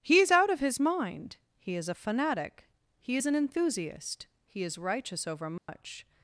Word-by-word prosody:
He 320 +5 +8
is 385 -1 +7
out 360 +3 +8
of 370 -5 +1
his 275 -2 +1
mind." 325 +5 -1 0.2
"He 185 - -6
is 170 -1 -5
a 175 - -2
fanatic." 245 - -3 0.3
"He 255 0 -2
is 270 +1 +1
an 290 0 +2
enthusiast." 280 - -2 0.2
"He 195 -3 -7
is 170 -1 -5
righteous 185 -1 -4
over 160 0 -6
much." 175 +2 -12
255 Hz, 185 wpm, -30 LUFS, -, 0.3 s, He